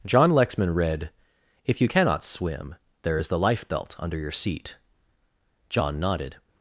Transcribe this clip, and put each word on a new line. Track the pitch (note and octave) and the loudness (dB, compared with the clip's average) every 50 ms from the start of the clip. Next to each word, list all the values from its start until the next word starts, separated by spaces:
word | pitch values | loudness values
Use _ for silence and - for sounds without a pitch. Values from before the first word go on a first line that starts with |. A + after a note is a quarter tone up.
| - | -2
John | - - B2 D3+ F3 | 4 6 6 6 6
Lexman | E3+ C#3 B2 - - - G2+ F2 E2 | 6 4 2 2 2 0 0 2 2
read: | F2 E2+ D#2+ D#2+ D2+ E2+ E2 _ _ _ _ _ _ _ _ _ _ _ | 2 2 0 0 -4 -6 -10 _ _ _ _ _ _ _ _ _ _ _
"If | - B2 - | -4 0 2
you | B2+ | 0
cannot | A2+ - F#3 F#3 B2+ D2+ - | 2 4 2 2 2 2 0
swim | - - - - F2+ E2+ D2+ - - C#2+ D#2+ _ _ _ _ _ | -2 -6 -6 -4 -4 -4 -4 -6 -10 -12 -14 _ _ _ _ _
there | - E2 D#2+ | -4 -2 -2
is | - E2+ - | -2 -2 -2
the | F2+ E2+ | 0 2
life | F#2 G#2+ A#2+ A2 - | 2 2 0 -2 -4
belt | _ E2 - G1+ - - - | _ -6 -6 -6 -8 -10 -8
under | - E2+ D#2+ | -6 -6 -4
your | D#2+ D2+ D2 | -4 -6 -4
seat." | - - - G2 D#2+ - _ - - _ _ _ _ _ _ _ _ _ _ _ _ _ _ _ _ _ _ _ | -4 -4 -2 -4 -4 -6 _ -16 -20 _ _ _ _ _ _ _ _ _ _ _ _ _ _ _ _ _ _ _
John | - A#2 D2+ D2 D2 D2+ | -2 0 0 0 -2 -2
nodded. | E2+ F#2+ F#2+ D#2+ - C#2 - - _ _ _ _ | -2 -2 -2 -2 -4 -10 -12 -16 _ _ _ _